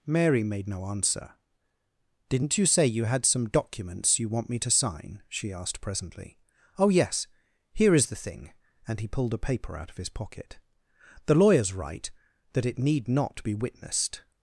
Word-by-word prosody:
Mary 155 -6 +3
made 105 -1 -6
no 95 -2 -8
answer. 100 -1 -1 1.0
"Didn't 140 +3 0
you 200 - +3
say 170 -3 +6
you 115 -1 -1
had 125 +2 -1
some 120 -3 +4
documents 90 -2 +1
you 115 -1 -4
want 115 +1 -4
me 120 -1 -4
to 120 +2 -3
sign?" 105 -2 +1
she 110 -3 -6
asked 90 +2 -6
presently. 95 -4 -9 0.4
"Oh, 195 +1 +4
yes; 180 -3 +2 0.5
here 215 -5 +5
is 140 -7 +6
the - - -10
thing," - - -13 0.3
and 110 -2 -6
he 110 - -6
pulled 120 +2 -4
a 115 - -3
paper 125 -7 -6
out - - -13
of - - -26
his - - -7
pocket; - - -14 0.7
"the 150 - +4
lawyers 160 - +6
write 95 - -9 0.4
that 125 -1 -1
it 125 - -4
need 145 0 0
not 135 +1 -2
be 110 -3 -3
witnessed." 120 +4 -3
120 Hz, 180 wpm, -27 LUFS, 105-145 Hz, 1.0 s, say